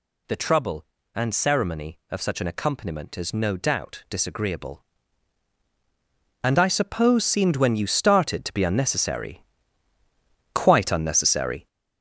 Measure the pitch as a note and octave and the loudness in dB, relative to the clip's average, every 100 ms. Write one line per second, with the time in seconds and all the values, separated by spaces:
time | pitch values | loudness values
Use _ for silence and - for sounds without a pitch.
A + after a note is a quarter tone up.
0 | _ _ _ G#2+ - D#3+ A#2 D#2 _ _ | _ _ _ -6 0 0 0 -8 _ _
1 | _ G#2+ A#2 - C#3+ C#3+ F#2+ D#2+ D#2 - | _ -4 -4 -2 0 0 0 -4 -8 -12
2 | _ F#2 - - F2 - D3+ C#3 G2+ D#2 | _ -6 -6 -4 -4 -2 -4 -4 -6 -8
3 | D#2 - F2 A2 G#2+ F#2 D3+ B2 B1+ - | -10 -8 -6 -2 -2 -2 -2 -4 -6 -18
4 | _ G#2 - E2 G#2 E2+ C2+ D2 _ _ | _ -6 -6 -4 -4 -4 -8 -12 _ _
5 | _ _ _ _ _ _ _ _ _ _ | _ _ _ _ _ _ _ _ _ _
6 | _ _ _ _ B2+ C#3 F#3 - G3 - | _ _ _ _ 2 4 2 2 -2 2
7 | A#3+ A#3+ - G#3+ F#3 C#3 C3 A2 G2+ - | 4 4 2 2 2 4 2 2 0 2
8 | G#3 G3+ E3 D#2+ - - F2+ G2+ C3+ - | 4 4 2 -4 -4 0 2 2 0 -2
9 | - B1 A1 - _ _ _ _ _ _ | -2 -4 -6 -12 _ _ _ _ _ _
10 | _ _ _ _ _ - - C#3+ F#2+ E2+ | _ _ _ _ _ 2 4 4 2 -2
11 | D#2 - - - B1+ C2+ _ _ _ _ | -2 0 0 0 -2 -6 _ _ _ _